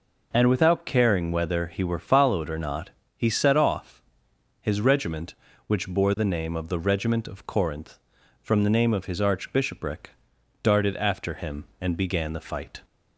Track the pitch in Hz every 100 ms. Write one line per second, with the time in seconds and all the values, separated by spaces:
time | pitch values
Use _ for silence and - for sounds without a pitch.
0 | _ _ _ 120 123 127 165 170 - 127
1 | 120 95 85 85 82 87 85 - 90 85
2 | - 135 139 92 78 80 76 73 - _
3 | _ _ 117 - 143 143 135 78 - _
4 | _ _ _ _ _ _ - 104 117 139
5 | 92 80 82 - _ _ - 104 - 90
6 | 98 101 107 85 80 82 80 85 90 101
7 | 113 117 110 98 - 107 85 73 - -
8 | _ _ _ _ - 107 104 113 117 104
9 | 98 87 101 95 - 135 135 - 78 73
10 | - _ _ _ _ _ 110 104 101 98
11 | 104 92 - 78 82 73 - _ 90 85
12 | 95 87 78 80 - 73 - - _ _
13 | _